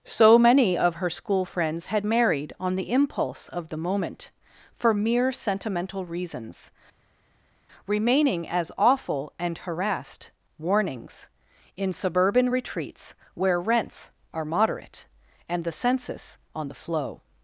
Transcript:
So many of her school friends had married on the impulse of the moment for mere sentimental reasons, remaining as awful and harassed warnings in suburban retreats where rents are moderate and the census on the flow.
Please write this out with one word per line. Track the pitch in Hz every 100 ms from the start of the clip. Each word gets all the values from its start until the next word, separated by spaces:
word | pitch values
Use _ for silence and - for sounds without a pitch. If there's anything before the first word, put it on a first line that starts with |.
So | - - 220 233
many | 233 269 214
of | 180 175
her | 165 180
school | - - 190
friends | 180 - 160 165 -
had | 214 208
married | 233 233 143 147 -
on | 185 185
the | 175
impulse | 254 285 - 135 139 -
of | 175 160
the | 156
moment | 170 202 156 87 - _ _ - -
for | _ 233
mere | 208 220 240 254
sentimental | 254 - 196 220 185 185 196 175
reasons, | 170 180 131 110 - - _ - _ _ _ _ _ _ _ _ - -
remaining | 208 226 277 294 175 170
as | 180 165 -
awful | 214 262 - 143 147 -
and | 175 165
harassed | - 165 208 156 - - - _ _ -
warnings | 160 208 190 127 117 - - _ _ _ _ -
in | 190
suburban | 170 185 170 185 233 247
retreats | 254 - 185 139 - - - _
where | - 190 175
rents | 190 233 - - - _ _
are | 160
moderate | 156 170 214 139 - - - _ _ _ -
and | 175
the | 165
census | - 247 254 - - - - _ 156
on | 143
the | 123
flow. | - 160 127 82 _ _